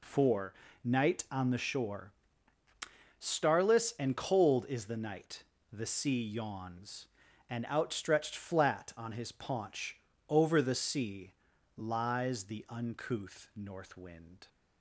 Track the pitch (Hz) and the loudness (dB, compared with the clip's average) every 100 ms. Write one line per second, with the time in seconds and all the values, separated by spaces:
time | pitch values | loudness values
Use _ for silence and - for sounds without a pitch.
0 | - - 135 104 95 - - - 120 131 | -2 2 4 2 -2 -12 -20 -8 0 4
1 | 139 - - 135 127 120 - 135 110 101 | 4 2 -4 0 0 0 -2 -2 -4 -6
2 | 95 _ _ _ _ _ _ _ - - | -12 _ _ _ _ _ _ _ -16 -16
3 | - _ - - 160 165 196 226 - - | -20 _ -6 2 4 6 6 4 4 -2
4 | 135 131 - 190 165 127 - 127 98 113 | -2 -2 2 6 8 6 2 -6 -4 -6
5 | 110 95 - - - _ _ 104 110 - | -6 -8 -12 -20 -20 _ _ -8 -6 -2
6 | 147 123 113 107 110 98 90 87 101 - | 0 0 0 -4 -4 -6 -10 -14 -16 -16
7 | - _ _ _ _ 120 120 147 160 - | -18 _ _ _ _ -6 0 0 0 -4
8 | - 151 - - - 170 139 98 - - | 2 2 2 -12 0 4 4 2 -8 -10
9 | 113 107 117 - - 127 101 - - - | -8 -6 -8 -10 -4 -4 -4 -8 -10 -12
10 | _ _ - 151 160 165 127 123 - 151 | _ _ 2 4 6 4 4 -2 -2 -4
11 | 110 98 92 _ _ _ _ - 110 113 | -4 -6 -16 _ _ _ _ -10 -4 0
12 | 117 123 127 123 98 110 - 117 117 113 | 0 0 0 -4 -6 -10 -8 -6 -6 -6
13 | - 117 95 - - 107 101 95 95 - | -4 -4 -4 -16 -18 -12 -10 -12 -14 -16
14 | 90 85 85 95 - _ _ _ | -16 -16 -20 -20 -20 _ _ _